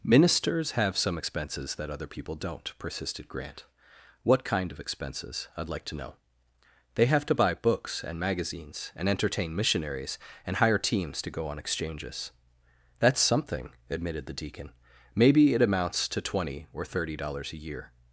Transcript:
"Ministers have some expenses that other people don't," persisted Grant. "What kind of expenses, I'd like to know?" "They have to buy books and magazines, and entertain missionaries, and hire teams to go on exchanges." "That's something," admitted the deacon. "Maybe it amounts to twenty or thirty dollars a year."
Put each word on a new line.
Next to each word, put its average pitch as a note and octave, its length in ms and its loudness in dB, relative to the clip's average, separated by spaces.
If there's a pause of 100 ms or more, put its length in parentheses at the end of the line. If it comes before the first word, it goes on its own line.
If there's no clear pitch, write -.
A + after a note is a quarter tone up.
"Ministers E3 680 6
have G2+ 260 0
some F2 220 0
expenses - 580 -6
that D2+ 160 -6
other D2 160 -6
people D2+ 300 -8
don't," - 420 -8
persisted - 480 -8
Grant. - 380 -10 (580)
"What B2+ 220 4
kind F#2 260 0
of D2 80 -12
expenses, - 760 -8
I'd E2 100 -6
like D2+ 180 -6
to - 100 -8
know?" C2+ 200 -8 (800)
"They A#2 120 6
have D3 180 2
to C#3 100 2
buy G2 180 4
books - 520 0
and E2 120 -6
magazines, E2+ 800 -4
and F#2 140 0
entertain F#2 480 0
missionaries, D2 600 -2 (300)
and F#2+ 100 -2
hire A2+ 220 6
teams E2+ 440 -2
to E2+ 80 -6
go D#2+ 180 -4
on D2 100 -6
exchanges." D#2 720 -6 (680)
"That's B2+ 200 4
something," D#2 540 0 (160)
admitted D#2+ 360 -4
the D2 80 -8
deacon. D2 380 -10 (440)
"Maybe C#3+ 380 8
it A#2 80 4
amounts F#2 480 2
to - 120 -2
twenty D#2 500 -4
or D#2 140 -6
thirty D#2+ 320 -4
dollars C#2+ 340 -6
a D#2+ 60 -10
year." D2+ 340 -10 (220)